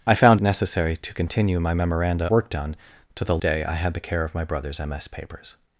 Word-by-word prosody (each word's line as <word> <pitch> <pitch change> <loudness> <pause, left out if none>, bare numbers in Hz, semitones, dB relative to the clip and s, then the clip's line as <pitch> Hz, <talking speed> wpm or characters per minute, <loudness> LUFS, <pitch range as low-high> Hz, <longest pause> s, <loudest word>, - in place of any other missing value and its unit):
I 110 - +7
found 115 -2 +8
necessary 95 -5 +1
to - - -9
continue 90 +1 0
my 85 0 -1
memoranda 85 0 0
"work 115 0 +2
done" 75 -1 -6 0.4
to - - -5
the 85 -2 0
day 75 -1 0
I 80 - -4
had 85 +1 -2
the 85 - -6
care 85 -1 -3
of 80 - -8
my 85 -1 -3
brother's 75 -2 -4
M 75 0 -7
S. 70 - -6
papers. - - -15
85 Hz, 230 wpm, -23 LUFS, 80-95 Hz, 0.4 s, found